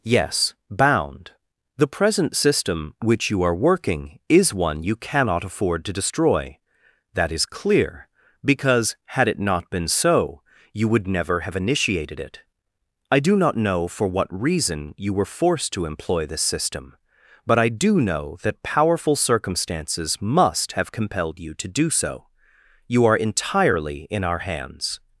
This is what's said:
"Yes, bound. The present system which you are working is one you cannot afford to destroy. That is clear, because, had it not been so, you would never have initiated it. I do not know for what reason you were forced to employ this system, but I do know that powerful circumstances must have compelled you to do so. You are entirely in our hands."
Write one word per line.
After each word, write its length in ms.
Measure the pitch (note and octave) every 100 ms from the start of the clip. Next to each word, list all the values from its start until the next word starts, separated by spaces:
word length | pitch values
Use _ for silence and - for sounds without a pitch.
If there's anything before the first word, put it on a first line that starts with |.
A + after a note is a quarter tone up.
"Yes, 520 | A2 A2+ D2 - - _ _
bound. 640 | G2 C#3+ A#2+ C#2+ C#2 F2 _ _ _ _ -
The 100 | C#3+
present 480 | - G3+ G#3 D#3
system 600 | - C#3+ D3 - E2 D2+ _
which 280 | G#2+ A2+ -
you 140 | G2+
are 240 | F2+ E2+ D3
working 520 | F#3+ - D#2 C#2+ - _
is 260 | E3 F#3+
one 300 | G2 E2 D2+
you 120 | E2+
cannot 480 | A2 - D3 A#2+ F2
afford 420 | F#2+ - F#2+ E2+
to 80 | F2
destroy. 640 | F#2 - - D#3+ F2+ C2 - _ _ _ _ _
That 180 | - E2
is 140 | D#2+
clear, 640 | - - G3+ G3 D#2 C#2+ - _ _ _
because, 520 | D3+ C3+ C#3 B2 A2 - - -
had 100 | A#2
it 120 | -
not 300 | G2+ F2+ -
been 180 | F#2 D#2+
so, 540 | - E3+ D3+ D2+ D2 _ _ _
you 140 | G#2+ A2
would 200 | A2+ F#2+
never 340 | F#2 E2 F2
have 140 | E2
initiated 640 | F#2+ F#2+ D3 - F2+ C#2+ -
it. 220 | - - _ _ _ _ _ _ _
I 80 | C3+
do 160 | D3
not 220 | G3+ D#3+ -
know 300 | G#2+ F2+ F2
for 200 | - G2+
what 340 | F#2 - F#2
reason 540 | C3 F3+ A2 D2+ D2 -
you 160 | G2+
were 240 | F#2+ F#2+ -
forced 360 | E3+ E3 -
to 120 | G2+
employ 400 | D#2+ D#2 - F2
this 160 | D2+ -
system, 540 | - D#2 - D2 C2 _ _ _ _ -
but 140 | - A2+
I 100 | A#2
do 320 | A2 G3+ G3+
know 360 | G#2+ D2+ D2 E2
that 220 | G#2+ -
powerful 520 | - D3 D#3+ E3 -
circumstances 1040 | C#3+ - A#2 - F2+ - E2 D2+ - D#2 -
must 520 | G2+ D#3 C#3 - -
have 200 | - F2+
compelled 480 | - G#2+ F#2+ E2 D#2
you 140 | D#2+
to 120 | D#2 F#2+
do 220 | A2 D#3+
so. 360 | - - B1+ _ _ _ _ _ _ _
You 180 | A#2+
are 120 | A2+ A2
entirely 880 | A2 - - G3 F3 F2 D2+ C#2+ -
in 140 | G#2
our 160 | F2+ E2+
hands." 640 | - D#2 C2+ D2+ - - _ _